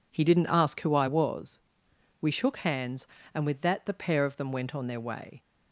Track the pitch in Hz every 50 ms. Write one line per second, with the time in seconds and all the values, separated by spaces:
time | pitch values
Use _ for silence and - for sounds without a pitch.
0 | _ _ _ - 156 160 175 175 165 - - 170 160 151 - - - 160 147 143
1 | 135 131 143 160 156 123 - - - - - _ _ _ _ _ _ _ _ _
2 | _ _ _ _ - 156 143 - - 269 269 - - 180 143 131 127 123 127 131
3 | - _ - - - - _ 151 147 147 143 135 - 175 190 - _ - 190 -
4 | - - 160 147 143 143 135 - 143 135 131 127 127 127 - 143 127 123 120 117
5 | 113 120 110 - - - - - _ _ _ _ _ _